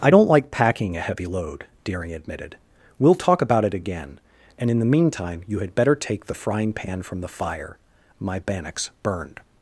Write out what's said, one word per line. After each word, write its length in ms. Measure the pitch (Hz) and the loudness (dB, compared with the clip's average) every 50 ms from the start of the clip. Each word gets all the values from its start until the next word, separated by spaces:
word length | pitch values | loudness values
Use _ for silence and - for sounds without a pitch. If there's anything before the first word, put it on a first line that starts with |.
| - | 8
"I 60 | |
don't 220 | 139 175 202 220 - | 8 8 8 8 8
like 200 | 160 147 135 - | 6 4 4 2
packing 460 | - - 117 113 117 - 113 95 87 | 0 2 2 2 4 0 -4 -4 -4
a 60 | 85 | -4
heavy 240 | - - 92 - 90 | -4 -6 -6 -6 -6
load," 400 | 87 90 92 85 76 71 71 - _ _ _ _ | -6 -6 -6 -6 -8 -10 -14 -16 _ _ _ _
Deering 300 | - 92 87 85 82 82 | -8 -6 -6 -8 -8 -10
admitted. 420 | 78 78 - 80 76 76 76 - _ _ _ _ _ _ _ _ | -12 -10 -12 -12 -12 -12 -16 -18 _ _ _ _ _ _ _ _
"We'll 180 | _ 131 156 185 | _ 4 4 4
talk 260 | 180 - - 180 175 | 4 4 2 2 2
about 240 | - 117 120 113 107 | 4 2 2 2 2
it 80 | 101 98 | 0 -2
again, 440 | 95 87 98 90 85 73 69 69 - _ _ _ _ _ _ _ | -4 -6 -6 -8 -8 -10 -12 -16 -20 _ _ _ _ _ _ _
and 120 | - 123 120 | -4 -2 0
in 100 | 117 117 | 0 2
the 60 | 113 | 2
meantime 560 | 117 139 160 170 160 - - 92 87 85 85 90 | 4 4 4 4 2 0 -2 -8 -8 -8 -10 -8
you 140 | 98 104 92 | -6 -6 -6
had 160 | 98 90 - | -6 -2 0
better 180 | - 120 139 147 | 2 4 4 2
take 320 | 143 - - 110 95 - | 0 0 -6 -6 -6 -6
the 80 | - 98 | -10 -12
frying 380 | - - 113 104 107 107 110 | -6 -4 -4 -2 0 -2 -2
pan 300 | 107 - - 95 92 92 | -4 -6 -8 -8 -8 -8
from 180 | 92 - - 92 | -8 -8 -10 -10
the 80 | 90 | -10
fire. 500 | 87 - - 92 82 82 78 71 80 - _ _ _ _ _ _ _ _ _ | -10 -8 -8 -6 -6 -6 -8 -10 -14 -16 _ _ _ _ _ _ _ _ _
my 200 | - 98 92 95 | -6 -6 -6 -4
bannocks 520 | - - 98 92 78 78 - - - - _ _ | -4 -4 -6 -6 -6 -8 -8 -10 -10 -10 _ _
burned." 380 | - 107 95 85 76 69 - - - _ _ _ | -4 -4 -4 -4 -8 -12 -16 -20 -20 _ _ _